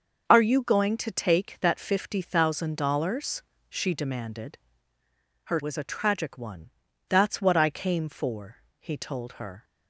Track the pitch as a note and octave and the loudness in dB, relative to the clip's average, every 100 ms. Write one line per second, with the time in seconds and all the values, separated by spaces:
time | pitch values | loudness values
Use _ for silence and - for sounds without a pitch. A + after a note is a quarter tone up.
0 | _ _ _ A#3 A3 C4 B3 G3+ G3+ A3+ | _ _ _ 6 6 2 4 2 2 -2
1 | - - - E3+ - - F3 - - G3 | -4 -4 2 2 2 -2 0 0 -2 -4
2 | - G3 - F3 D#3+ D#3 D#3+ D#3 C#3+ D3 | -2 -6 0 2 2 0 -4 0 0 0
3 | E3+ B3 - - _ _ _ - F#3 E3 | -2 -4 -8 -10 _ _ _ -4 -4 -2
4 | C#3 B2+ A2+ A2 A#2+ - _ _ _ _ | -4 -4 -6 -8 -12 -14 _ _ _ _
5 | _ _ _ _ - E3 D3 D3+ C#3 - | _ _ _ _ -2 -2 -2 -6 -8 -2
6 | G#3+ G3+ D3+ - A2+ F2+ D#2+ _ _ _ | 0 0 -4 -6 -10 -10 -16 _ _ _
7 | _ F#3 G#3 - F#3+ E3+ D#3 - F#3 F3 | _ 2 2 2 2 4 2 0 -2 -2
8 | D#3 - C#3 G#2+ G2+ - _ _ - D3 | -4 -4 -4 -4 -10 -18 _ _ -8 -8
9 | - C3 A#2+ - G#2+ F#2+ _ _ | -6 -6 -6 -10 -10 -10 _ _